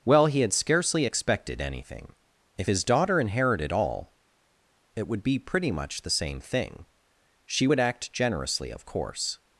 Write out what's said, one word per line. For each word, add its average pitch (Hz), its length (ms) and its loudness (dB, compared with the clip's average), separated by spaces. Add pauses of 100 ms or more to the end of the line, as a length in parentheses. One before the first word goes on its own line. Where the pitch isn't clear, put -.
Well, 151 220 8
he 143 160 2
had 107 120 2
scarcely 160 520 2
expected 104 560 -2
anything. 67 540 -8 (440)
If 95 120 -2
his 95 180 2
daughter 170 340 4
inherited 110 540 0
all, 71 400 -2 (840)
it 104 120 -4
would 104 160 -4
be 135 160 0
pretty 180 320 -2
much 73 320 -6
the - 80 -6
same 71 280 -2
thing; - 460 -6 (580)
she - 240 0
would 135 140 4
act 123 320 -2
generously 71 600 -2
of - 140 -14
course. - 540 -6 (200)